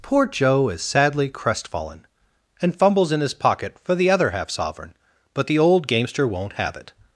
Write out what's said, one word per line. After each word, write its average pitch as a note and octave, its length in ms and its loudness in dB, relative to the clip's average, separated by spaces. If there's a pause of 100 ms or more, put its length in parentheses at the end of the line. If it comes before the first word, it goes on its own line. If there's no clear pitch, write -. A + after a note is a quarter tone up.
Poor C#4 240 2
Joe C3+ 440 2
is E2+ 120 -6
sadly C#3+ 480 0
crestfallen, D#2+ 760 -6 (560)
and F3+ 160 0
fumbles F#3+ 340 4
in D3+ 100 0
his C#3+ 120 -2
pocket - 500 -2
for F#3 120 -2
the F3+ 140 2
other F3+ 220 2
half F2+ 180 -6
sovereign, D#2 440 -8 (400)
but C3+ 140 -4
the D3+ 120 0
old E3+ 280 4
gamester A#2+ 400 0
won't G2 260 -6
have F2+ 220 -6
it. - 180 -18 (220)